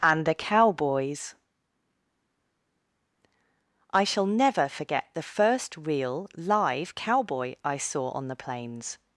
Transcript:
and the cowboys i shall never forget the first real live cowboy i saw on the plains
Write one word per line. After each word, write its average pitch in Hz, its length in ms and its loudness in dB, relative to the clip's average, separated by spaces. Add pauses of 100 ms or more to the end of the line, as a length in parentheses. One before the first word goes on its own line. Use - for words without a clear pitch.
and 160 220 4
the 160 80 4
cowboys 147 1000 2 (2500)
i 196 120 6
shall 196 220 0
never 214 420 2
forget - 440 -4
the 160 100 -6
first 226 540 0
real 151 600 -4
live 170 580 0
cowboy 143 600 -2 (100)
i 143 140 -2
saw 131 320 -4
on 135 180 -6
the 131 80 -6
plains 120 640 -10 (180)